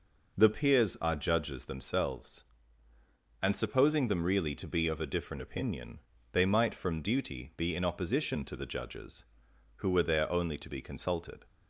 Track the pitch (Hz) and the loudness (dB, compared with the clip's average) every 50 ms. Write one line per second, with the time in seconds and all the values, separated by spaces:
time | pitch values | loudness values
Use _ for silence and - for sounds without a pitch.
0 | _ _ _ _ _ _ _ - 107 107 107 - 147 139 139 127 113 92 - - | _ _ _ _ _ _ _ 6 6 6 6 4 4 4 6 6 6 4 2 0
1 | - 82 82 73 - 87 82 82 73 73 71 64 - - 67 67 - - - 92 | 0 0 0 0 2 2 2 2 2 -2 -8 -8 -6 -8 -6 -4 -2 0 0 0
2 | 85 71 65 60 - - - - - _ _ _ _ _ _ _ _ - - _ | 0 0 -2 -6 -10 -12 -12 -12 -16 _ _ _ _ _ _ _ _ -20 -20 _
3 | _ _ _ _ _ _ _ _ - 98 98 - - 101 - 127 135 151 151 151 | _ _ _ _ _ _ _ _ 0 0 2 2 0 2 4 4 4 4 4 2
4 | 135 107 101 87 82 90 98 98 82 76 71 - - 78 90 85 82 80 80 76 | 2 2 0 2 2 2 2 2 2 0 -4 -4 -6 -2 0 0 0 0 0 -2
5 | 80 71 90 85 - - 78 69 64 - - - 131 123 85 64 60 57 58 - | -2 -2 -2 -4 -4 -4 -8 -8 -8 -6 -6 -4 -4 -4 -4 -6 -8 -12 -14 -16
6 | - _ _ _ _ _ - 92 92 95 101 110 117 - - - - 92 82 80 | -18 _ _ _ _ _ 2 2 2 4 4 2 2 0 -2 -4 -4 -2 -2 -2
7 | 71 90 120 135 - - 69 62 64 69 _ - 82 85 80 85 90 87 87 - | -2 -2 -2 -2 -2 -6 -10 -10 -10 -12 _ -4 -4 -2 -2 0 -2 -2 -2 -2
8 | 92 82 110 151 156 - 135 - - - - 64 67 67 - 64 60 - - 55 | -4 -2 -2 -2 -2 -2 -4 -4 -4 -6 -6 -8 -8 -6 -6 -8 -8 -8 -12 -12
9 | 52 - - - - _ _ - _ _ _ _ _ _ _ - - 95 90 87 | -12 -12 -14 -16 -18 _ _ -20 _ _ _ _ _ _ _ -4 -2 2 2 2
10 | 82 78 80 78 76 - 85 87 87 82 76 71 - 73 67 67 - - 71 69 | 4 4 2 2 2 2 0 0 0 0 -4 -6 -8 -8 -8 -8 -8 -8 -6 -4
11 | - 90 90 82 78 - - - - _ _ _ _ | -2 -2 -2 -2 -4 -10 -14 -16 -18 _ _ _ _